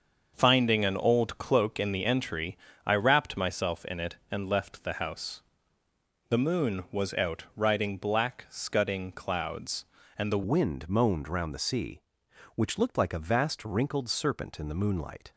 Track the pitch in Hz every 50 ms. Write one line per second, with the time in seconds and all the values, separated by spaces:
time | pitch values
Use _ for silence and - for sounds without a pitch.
0 | _ _ _ _ _ _ _ - - 123 127 131 123 113 110 107 104 98 95 98
1 | - 113 120 120 117 - - _ - - 139 120 104 110 - - 101 101 98 95
2 | - 110 127 131 - - 85 80 80 87 - _ - - - _ _ - 104 104
3 | 101 127 143 151 - - - - 92 90 - - 98 87 82 - - - 90 85
4 | 85 85 - _ _ _ - 104 98 92 101 98 - - - - _ 87 85 -
5 | 87 80 - - - - - - _ _ _ _ _ _ _ _ _ _ _ _
6 | _ _ _ _ _ _ 127 117 131 156 175 180 151 117 98 92 87 - - 101
7 | 98 92 - 104 98 85 82 - - - _ 107 107 107 107 104 107 101 98 92
8 | - 104 104 110 117 127 - - - - - - - - - 107 104 104 98 92
9 | 92 92 - - - - 90 87 80 80 80 82 82 - - - - _ _ _
10 | - - - - 104 104 104 101 98 98 139 180 156 95 71 65 78 80 95 110
11 | 123 110 92 78 69 73 85 87 85 78 69 71 - - - 120 82 55 - -
12 | _ _ _ _ _ _ _ - - - _ - 113 - - - 226 254 _ -
13 | 101 90 - 90 78 85 113 123 143 156 - - - 113 90 104 135 143 - 143
14 | 127 113 - - - 147 - - - - - - 78 76 76 87 101 104 98 85
15 | 71 - - - - - _